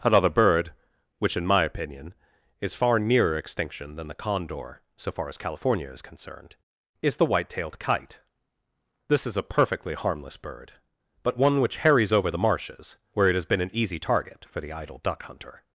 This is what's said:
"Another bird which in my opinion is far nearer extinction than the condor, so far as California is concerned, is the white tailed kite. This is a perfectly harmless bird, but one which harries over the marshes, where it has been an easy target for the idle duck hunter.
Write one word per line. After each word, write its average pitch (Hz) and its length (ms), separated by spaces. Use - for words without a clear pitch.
"Another 101 260
bird 85 440
which 101 180
in 87 80
my 95 180
opinion 76 520
is 101 120
far 120 240
nearer 107 400
extinction 76 580
than 78 120
the 76 80
condor, 78 640
so - 140
far 76 180
as 71 80
California 85 500
is 65 140
concerned, - 540
is 143 140
the 170 80
white 92 220
tailed 82 300
kite. - 440
This 143 200
is 101 100
a 95 60
perfectly - 500
harmless 73 440
bird, 62 360
but 123 160
one 139 240
which 120 160
harries 120 360
over 92 180
the 82 80
marshes, - 580
where 98 160
it 90 60
has 90 100
been 95 160
an 92 100
easy 104 280
target - 500
for - 120
the 76 100
idle 78 320
duck 90 200
hunter. - 380